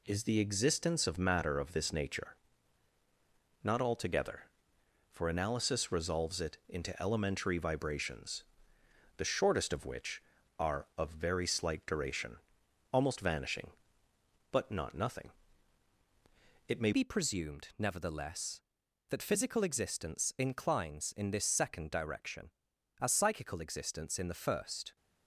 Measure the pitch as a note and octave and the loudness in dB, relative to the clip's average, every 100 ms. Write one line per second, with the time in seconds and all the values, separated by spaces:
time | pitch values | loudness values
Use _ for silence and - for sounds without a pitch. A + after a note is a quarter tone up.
0 | - G#2 A2+ G#2+ G2+ G2 C3 - E3+ E3 | 0 0 4 4 4 4 4 4 2 2
1 | - E2 F#2 F2 D#2 C#2+ C#2+ D#2 - D#2+ | 0 2 4 4 4 0 0 -2 0 0
2 | C#2 - - - _ _ _ _ _ _ | -2 -4 -8 -14 _ _ _ _ _ _
3 | _ _ _ _ _ _ - A#2+ B2 A#2 | _ _ _ _ _ _ 0 2 0 0
4 | F#2+ D#2+ C#2 - - _ _ _ _ _ | 2 0 0 -8 -16 _ _ _ _ _
5 | _ - E2 F2 G2 A#2+ - B2 - F2 | _ -2 0 2 0 0 0 0 0 0
6 | E2 D#2+ E2 F2 D#2+ - - F2 E2+ - | 0 0 0 -2 -4 -6 -10 -6 -6 -2
7 | F#2+ A2+ G2 F#2+ G2 F2 E2 D#2 D#2 D2 | 0 2 2 0 0 0 0 -2 -2 -2
8 | - A#1 - - - - - _ - - | -4 -6 -10 -10 -12 -20 -20 _ -20 -20
9 | - - F#2 - G3+ C#3 - D2 - B1 | -20 -4 -2 4 6 6 2 -2 -4 -6
10 | - - _ _ _ - D#2+ C#2+ - - | -6 -8 _ _ _ 0 0 0 -4 -4
11 | D#2 D#2+ E2+ F2+ F2 - E2+ D#2+ - D2+ | -4 0 0 2 2 0 0 -2 -2 0
12 | C2+ - A#1+ A1+ _ _ _ _ _ C3 | 0 -2 -6 -10 _ _ _ _ _ 4
13 | C#3 - F#2+ D#2 C2 - - - _ _ | 4 2 2 2 0 -6 -6 -20 _ _
14 | _ _ _ _ _ C3 - F#2+ C2 D2 | _ _ _ _ _ -2 0 -4 -4 -2
15 | G#2 - - - _ _ _ _ _ _ | -2 -2 -14 -20 _ _ _ _ _ _
16 | _ _ _ _ - _ - A#2+ A2 G#2 | _ _ _ _ -20 _ -6 2 4 4
17 | B2+ - D3+ F#2+ D#2 D2 - - G2+ F#2+ | 2 2 2 0 -2 -6 -14 -2 -2 0
18 | F2+ D2+ D2 - - - _ _ _ _ | -4 -2 -6 -6 -8 -8 _ _ _ _
19 | _ - - G#3 B3+ A#3 F#3+ C#3 F#2+ - | _ -4 0 0 2 2 0 0 -2 -2
20 | E2 - - - C3 - - C#3 D#2+ - | -6 -2 -4 0 -2 0 0 0 0 -6
21 | - - G2+ G#2 - - D#2 - D#2 E2+ | -6 -2 0 2 2 2 0 -2 -4 -2
22 | D#2 C#2 - - - _ _ _ _ _ | -2 -6 -8 -10 -12 _ _ _ _ _
23 | B2+ - G#3 G#3+ - F2 D#2+ D2+ - - | 2 4 4 2 -6 -6 -4 -6 -6 -6
24 | D#2 - F2 E2 - F2+ - - - _ | -6 -2 -2 -2 0 -2 -4 -10 -10 _
25 | _ _ | _ _